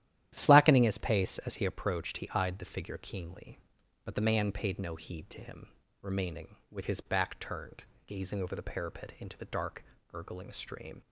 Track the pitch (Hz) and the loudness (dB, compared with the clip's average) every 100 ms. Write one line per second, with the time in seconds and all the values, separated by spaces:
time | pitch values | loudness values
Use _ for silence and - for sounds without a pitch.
0 | _ _ _ - - 147 143 135 117 - | _ _ _ 2 10 10 10 8 6 2
1 | - 107 95 - - - 95 - 101 87 | 2 2 2 0 -2 0 -2 0 -2 -2
2 | - - - - 92 92 - - 82 80 | -4 -6 -2 0 0 -2 -8 -8 -6 -10
3 | - 98 85 - - - _ _ _ _ | -8 -8 -8 -12 -16 -18 _ _ _ _
4 | - 104 110 110 104 - 101 - 87 82 | -6 0 2 4 2 0 -2 -2 -4 -6
5 | - 85 - - - - - - _ _ | -8 -10 -8 -12 -12 -14 -16 -20 _ _
6 | 98 98 92 80 80 - _ 104 - 98 | -2 0 0 -4 -10 -18 _ -6 -2 -4
7 | - 95 90 - - 82 80 - - - | 0 0 0 -2 -8 -8 -8 -16 -20 -20
8 | - 98 95 101 90 90 - 92 85 - | -10 -6 -2 -2 -2 -4 -4 -4 -6 -8
9 | - - 101 - 107 95 87 - - - | -14 -10 -12 -10 -6 -4 -4 -8 -20 -20
10 | _ 85 - 90 95 - - - - 82 | _ -12 -8 -10 -8 -10 -10 -10 -10 -14
11 | - | -18